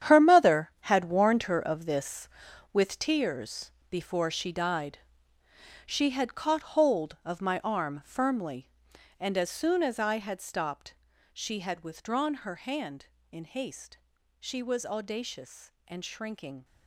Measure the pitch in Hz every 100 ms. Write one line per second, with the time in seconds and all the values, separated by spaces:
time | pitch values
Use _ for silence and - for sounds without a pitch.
0 | - 302 311 349 185 156 156 _ - 196
1 | 175 180 208 233 - 170 - 160 165 143
2 | - - - - - - - 202 190 -
3 | - 311 220 131 110 - - _ _ 180
4 | - 180 165 - 185 170 175 170 147 -
5 | _ _ _ _ _ - - - - -
6 | 285 254 247 - 311 311 - - 302 190
7 | 156 - 165 175 190 185 220 208 151 143
8 | - - 269 247 165 127 - _ _ -
9 | - _ 196 185 175 - 320 359 294 226
10 | 214 220 202 190 - 190 156 143 - _
11 | _ _ _ - - 214 180 170 160 160
12 | - 247 302 277 214 175 247 294 185 139
13 | - _ _ 165 160 262 240 - - -
14 | _ _ _ _ - 254 240 240 - 214
15 | 202 214 240 - 131 - - _ _ 175
16 | - - 220 214 147 135 - _